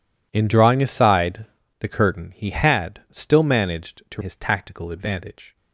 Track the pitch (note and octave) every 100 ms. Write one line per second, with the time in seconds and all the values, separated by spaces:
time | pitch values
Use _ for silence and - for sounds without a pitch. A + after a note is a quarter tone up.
0 | _ _ _ G#2+ G#2+ A2+ A2+ C3 C3+ -
1 | A2 F#2+ F2 F2+ - _ _ _ G#2 -
2 | G2+ E2+ F2 - G#2 - D#3 A#2+ E2 -
3 | _ - - D3+ D#3 B2 F#2+ E2+ - -
4 | _ - F#2+ - - G2+ - - E2+ E2
5 | G#2 F#2 G2 - - _ _